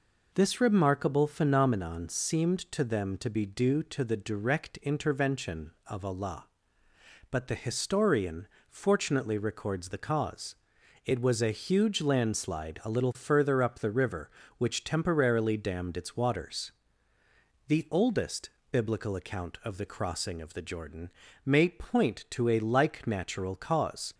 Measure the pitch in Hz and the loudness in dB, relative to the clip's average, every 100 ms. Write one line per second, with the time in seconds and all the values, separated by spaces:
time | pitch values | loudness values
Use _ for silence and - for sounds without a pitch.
0 | _ _ _ - 196 - 247 208 147 143 | _ _ _ 2 2 4 4 6 6 4
1 | 160 143 147 - 151 139 135 107 85 82 | 2 4 2 2 4 6 4 2 -2 -6
2 | 85 - - 160 165 185 - - 123 110 | -6 -4 -2 0 2 0 -4 -4 0 0
3 | 98 95 123 107 101 95 127 147 160 - | -2 -4 -2 -2 -4 0 2 2 -2 -6
4 | 120 110 - 104 110 156 - - 139 147 | -2 -2 -2 -2 0 -2 -4 -8 -4 -2
5 | 156 135 139 135 - 80 - _ - 104 | 0 2 0 0 -6 -8 -10 _ -12 -8
6 | 98 92 95 80 - _ _ _ _ _ | -6 -4 -6 -8 -14 _ _ _ _ _
7 | - - - 127 127 113 123 - - 196 | -20 -20 -6 -6 -4 -6 -6 -6 -2 2
8 | 214 127 92 80 98 _ _ - 196 202 | 4 4 2 -6 -12 _ _ -4 2 2
9 | - 135 107 107 107 - 107 95 87 101 | 2 0 0 -2 -2 -4 -4 -4 -6 -10
10 | - 151 110 - - - _ _ _ _ | -2 -2 -2 -6 -14 -14 _ _ _ _
11 | - 127 127 113 113 104 - 185 220 196 | -2 0 2 2 0 -2 0 2 2 2
12 | 147 135 113 104 - 80 80 78 113 113 | 2 2 2 0 -4 -6 -6 -8 -4 0
13 | 127 - - 147 143 131 123 - 110 113 | 0 -2 2 2 4 2 2 0 -2 0
14 | 127 82 73 - - _ 120 - - 160 | 0 -2 -10 -18 -20 _ -2 -2 -2 -2
15 | 165 160 127 117 110 107 104 90 90 85 | 2 2 4 4 2 0 -2 -4 -4 -6
16 | - - 120 113 76 - - _ _ _ | -8 -2 -2 -2 -6 -10 -10 _ _ _
17 | _ _ _ _ _ _ - 156 - 160 | _ _ _ _ _ _ -2 -2 0 2
18 | 247 185 85 - - _ _ 127 110 107 | 2 2 -2 -8 -12 _ _ -2 0 -2
19 | 107 95 - 98 87 - 120 90 98 - | -2 -6 -6 -8 -8 -8 -10 -8 -10 -4
20 | 95 85 - 82 78 - 82 87 78 80 | -4 -4 -6 -8 -8 -10 -8 -10 -10 -12
21 | 87 _ - - 135 143 175 - - 240 | -12 _ -20 -8 2 4 4 0 -2 2
22 | 147 104 - - 117 113 110 123 151 - | 2 0 -10 0 2 2 4 4 2 0
23 | - 98 87 - 92 95 - 160 101 - | -4 -4 -4 -6 -6 -6 -2 0 0 -4
24 | - | -12